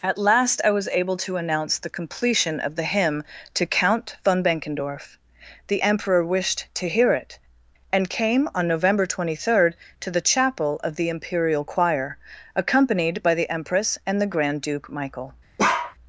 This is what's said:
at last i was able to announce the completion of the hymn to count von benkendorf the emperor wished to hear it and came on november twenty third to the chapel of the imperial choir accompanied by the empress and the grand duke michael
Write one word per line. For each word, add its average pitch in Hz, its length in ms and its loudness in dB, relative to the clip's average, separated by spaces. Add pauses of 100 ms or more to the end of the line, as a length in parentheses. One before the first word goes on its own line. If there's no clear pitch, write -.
at 190 140 0
last 220 460 4
i 220 80 6
was 202 160 0
able 185 300 0
to 185 200 -6
announce 156 400 -2
the - 120 -10
completion 170 680 -2
of 156 160 -6
the 160 100 -4
hymn 156 380 0 (300)
to 175 140 0
count - 580 0
von 185 160 4
benkendorf 147 800 -4 (480)
the - 160 0
emperor 202 400 2
wished 185 500 -2
to 185 160 -6
hear 226 240 4
it - 240 -4 (540)
and 190 180 2
came 247 460 0
on 175 120 2
november 185 380 2
twenty 170 380 -4
third 185 320 4 (240)
to - 100 -8
the 175 120 0
chapel 254 600 0
of 156 120 -6
the 165 140 -2
imperial 165 540 -2
choir 143 540 0 (380)
accompanied 185 680 2
by 165 140 4
the 165 120 -2
empress 180 560 -2
and 196 160 -2
the 208 60 2
grand 151 380 -2
duke 147 260 -6
michael 135 460 -10 (720)